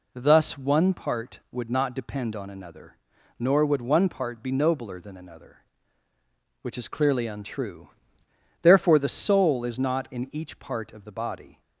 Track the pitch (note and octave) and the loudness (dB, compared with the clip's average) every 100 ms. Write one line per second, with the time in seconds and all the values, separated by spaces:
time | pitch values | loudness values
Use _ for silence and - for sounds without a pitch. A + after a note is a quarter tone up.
0 | _ B2 C3 D#3 - - C3 D3 F#3 F3+ | _ -2 6 6 4 -4 0 4 2 0
1 | - A#2 A#2+ - _ B2 A#2 C3 C3 B2 | -4 -4 -6 -16 _ -8 -2 0 0 -4
2 | A#2+ C#3+ A#2 G#2+ G2 G2 F2+ E2 - _ | -6 -4 -4 -6 -8 -10 -12 -16 -20 _
3 | _ _ _ _ B2 C#3+ D3+ C#3 A#2+ D#3 | _ _ _ _ 0 2 2 0 2 2
4 | F#3+ - B2 A#2 A#2+ C3 D3+ D3+ A2 F#2 | 2 0 -8 -6 -4 2 2 0 -4 -10
5 | F#2+ F#2 F2+ E2 E2 - _ _ _ _ | -12 -14 -16 -18 -20 -20 _ _ _ _
6 | _ _ _ _ _ _ B2 B2 - - | _ _ _ _ _ _ -10 -8 -10 0
7 | D3 B2+ A#2 G#2 G2+ - A2+ E2 F2 _ | 2 2 -2 -8 -8 -6 -6 -8 -18 _
8 | _ _ _ _ _ _ E3 F#3+ - D#3 | _ _ _ _ _ _ 6 6 6 4
9 | C3+ - - G3 F3+ B2+ A#2+ A2+ C3 C3 | 4 -4 2 4 4 2 -2 -2 -2 -2
10 | C3 B2+ C3 D3+ D#3+ - - A#2+ G#2+ G#2+ | -4 -8 -6 -8 -10 -14 -8 -6 -6 -12
11 | G2+ G2 A#2 F#2 D2+ - _ _ | -12 -8 -6 -8 -14 -20 _ _